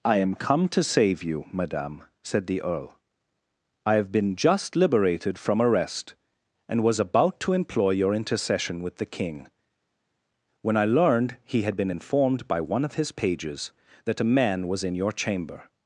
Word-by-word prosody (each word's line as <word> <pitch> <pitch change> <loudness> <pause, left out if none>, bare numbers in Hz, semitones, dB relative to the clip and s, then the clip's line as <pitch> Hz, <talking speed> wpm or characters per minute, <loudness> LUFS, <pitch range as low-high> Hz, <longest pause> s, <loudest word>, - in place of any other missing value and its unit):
"I 115 -3 +4
am 95 -1 +2
come 140 - +2
to 185 +1 +2
save 95 - +3
you, 80 -4 -5
madame," 75 0 -5 0.2
said 100 -4 -2
the 95 0 -3
earl. 90 - -5 0.9
"I 105 0 +4
have 105 -3 +1
been 100 -3 +1
just 165 - +2
liberated 100 - +2
from 105 +4 0
arrest, 120 -2 +1 0.5
and 115 0 0
was 115 -1 +3
about 105 - +3
to 190 - +1
employ 175 - +1
your 95 +1 +2
intercession 105 -5 -2
with 90 0 -8
the - - -4
king, 75 -5 -7 1.1
when 110 0 +1
I 105 - +4
learned 125 -1 +3
he 120 -4 -1
had 105 0 -3
been 100 -3 -1
informed 130 +7 0
by 85 - -1
one 80 - -1
of 150 - -4
his 155 -1 -2
pages 80 - -4 0.3
that 115 +1 -3
a - - +2
man 110 -8 +2
was 95 +1 -2
in 90 -1 -3
your 95 +3 -1
chamber. 95 -6 -5
105 Hz, 175 wpm, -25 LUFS, 90-125 Hz, 1.1 s, I